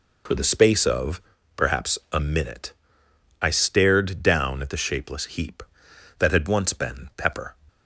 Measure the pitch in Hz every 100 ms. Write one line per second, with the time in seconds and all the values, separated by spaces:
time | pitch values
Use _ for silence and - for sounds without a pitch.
0 | _ _ - 65 67 - 110 104 - 62
1 | 67 90 _ _ _ - 76 71 - -
2 | _ 78 73 80 69 - - _ _ _
3 | _ _ _ _ 82 - - 104 95 98
4 | 98 85 98 82 67 67 69 - - 69
5 | 67 71 - - 82 - - _ _ -
6 | - _ 80 87 78 104 92 - 62 67
7 | 67 - - - - _ - _